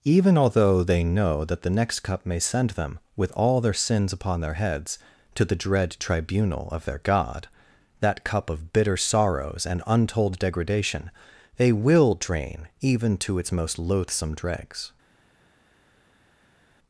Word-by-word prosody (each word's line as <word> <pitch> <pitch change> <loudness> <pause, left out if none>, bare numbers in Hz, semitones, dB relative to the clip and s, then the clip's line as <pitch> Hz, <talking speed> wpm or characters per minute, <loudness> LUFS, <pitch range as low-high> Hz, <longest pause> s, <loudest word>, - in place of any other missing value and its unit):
Even 185 +5 +6
although 105 - +5
they 90 -1 +2
know 85 -3 0
that 85 +1 -4
the - - -3
next 115 +5 0
cup 95 -1 -6
may 85 -1 -3
send 125 +5 +1
them, 80 -8 -7 0.2
with 95 - -2
all 125 +4 +3
their 115 -3 +1
sins 100 -2 +1
upon 90 -2 -4
their 80 -1 -5
heads, 105 +4 -3 0.4
to - - +2
the - - -1
dread 95 -1 -1
tribunal 90 +3 -2
of - - -7
their - - -6
God, - - 0 0.5
that - - 0
cup - - -3
of 80 0 -8
bitter 105 -4 +3
sorrows 90 -6 +1
and 90 -2 -4
untold 110 -4 +1
degradation, 95 +3 -2 0.5
they 125 +1 +5
will 130 - +5
drain 80 -2 -5
even 120 -5 +2
to 95 +1 -2
its 90 +1 -4
most 80 -3 -2
loathsome 85 -2 -2
dregs. 85 +2 -7
95 Hz, 150 wpm, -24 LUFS, 85-110 Hz, 0.5 s, Even